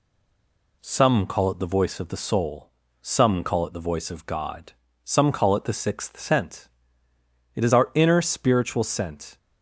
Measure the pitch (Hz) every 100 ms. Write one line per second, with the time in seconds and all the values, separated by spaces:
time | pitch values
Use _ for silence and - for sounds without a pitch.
0 | _ _ _ _ _ _ _ _ - -
1 | 131 120 92 - 95 90 90 95 92 -
2 | 85 - - 95 80 73 - _ _ _
3 | - - 117 92 - 87 82 85 85 82
4 | - 82 - 80 73 73 - _ _ _
5 | - - 147 - 104 101 - 107 - -
6 | - - - 151 85 - - _ _ _
7 | _ _ _ _ _ - 117 123 - 156
8 | 165 175 165 - 131 123 120 123 110 -
9 | 87 76 - - _ _